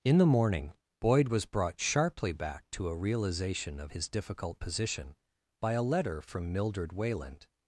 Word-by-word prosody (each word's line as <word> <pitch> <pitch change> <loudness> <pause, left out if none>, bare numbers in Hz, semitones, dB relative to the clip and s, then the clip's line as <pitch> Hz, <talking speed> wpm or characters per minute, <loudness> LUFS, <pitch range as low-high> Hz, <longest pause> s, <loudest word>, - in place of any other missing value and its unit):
In 135 +6 +7
the 185 - +10
morning 105 - +4 0.3
Boyd 130 +5 +6
was 115 -5 +1
brought 90 -4 -2
sharply 150 - +2
back 75 - -7
to - - -4
a 85 - -3
realization 95 -6 -2
of 75 0 -11
his 85 +2 -5
difficult 85 - -6
position 90 -7 -3 0.5
by 110 0 +1
a 120 0 +2
letter 135 - 0
from 85 +2 -7
Mildred 100 -3 -2
Wayland. 110 +2 -4
100 Hz, 165 wpm, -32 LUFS, 85-115 Hz, 0.5 s, the